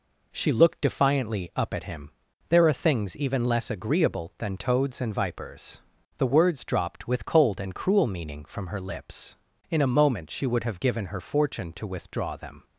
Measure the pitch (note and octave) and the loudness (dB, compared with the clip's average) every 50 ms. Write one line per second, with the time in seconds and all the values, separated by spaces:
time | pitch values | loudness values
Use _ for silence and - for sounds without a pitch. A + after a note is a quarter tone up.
0 | _ _ _ _ _ _ - - - D#3+ B2 A2 D#3 E3 - _ - B2+ - - | _ _ _ _ _ _ -8 -2 0 0 6 6 6 6 6 _ -2 -2 2 4
1 | C#3+ C3+ C#3+ C#3 B2 G#2 A2 G2+ F2+ - _ - A#2 - - F2 - - E2+ D2 | 2 4 4 2 0 -2 -2 -4 -4 -4 _ -4 -2 -2 -4 -6 -6 -6 -8 -8
2 | D2 D2 _ _ _ _ _ _ _ _ E3 E3+ E3+ D#3 C#3+ - - E3 C#3+ A2+ | -10 -14 _ _ _ _ _ _ _ _ 4 6 6 4 2 2 0 2 2 2
3 | G#2 F#2+ - - D3 B2+ C3 B2+ A#2+ B2 A#2 A#2 - - A#2 F#2+ G2 A2 D3 F#3+ | 0 -2 -4 -4 -2 -2 0 0 2 2 2 0 0 -2 -6 -4 -2 0 2 2
4 | E3+ A2+ - F#2 E2 - _ _ A#2 G2+ F#2+ - - - B2 C3 C3+ C#3 C3 - | 2 2 0 -4 -8 -8 _ _ -4 -4 -4 -2 0 0 2 2 0 -2 -2 -4
5 | B2+ A2+ G2+ A2 G2+ F2+ - - D2+ C2+ C#2 - - - - - _ _ _ _ | -4 -2 -2 -2 -2 -4 -4 -8 -12 -12 -10 -10 -10 -10 -10 -12 _ _ _ _
6 | _ _ _ _ C3+ A#2+ B2+ D3+ F3 F3+ D#3+ - - - C3 G2+ F2 F2 - - | _ _ _ _ 0 4 4 4 4 4 0 -2 -4 -2 0 0 0 -2 -6 -10
7 | - - B2 - - - - D#3+ C#3+ A2+ F#2+ - G2 F#2+ F#2 - - F3+ G#3 G#3 | -4 -2 -2 -2 -2 4 4 6 6 6 2 -2 -6 -8 -6 -4 -2 2 2 2
8 | D#3 A2+ F#2+ F2 E2 D2+ D2 D2 D2+ - - A2 F#2+ F2 G2+ G2 F#2 F#2 F2 - | 2 2 -2 -4 -4 -6 -8 -10 -10 -10 -8 -8 -6 -4 -6 -6 -6 -6 -8 -8
9 | - - - - - - - _ _ _ _ _ _ _ E3+ D#3 C#3+ C3 B2 D3 | -8 -8 -8 -8 -8 -8 -12 _ _ _ _ _ _ _ 0 2 2 4 4 4
10 | D3+ D3 B2 F2+ D#2+ - - - C#3+ B2+ A#2 A#2 - A#2+ G2 - - B2+ A2+ A2+ | 4 4 2 0 -6 -8 -6 -4 -2 0 0 0 0 -2 -4 0 0 0 0 0
11 | G2+ F2 G2+ F#2+ - - - D3 D3+ C#3 - - F#2+ E2 D#2 - A2+ F#2+ F#2 F2 | -4 -4 -6 -8 -8 -2 0 0 0 0 -2 -6 -6 -8 -6 -8 -6 -6 -6 -6
12 | - - - A#2 F#2 E2 D2+ D2 - C#2+ - - _ _ _ | -8 -6 -4 -4 -4 -4 -4 -8 -10 -14 -14 -16 _ _ _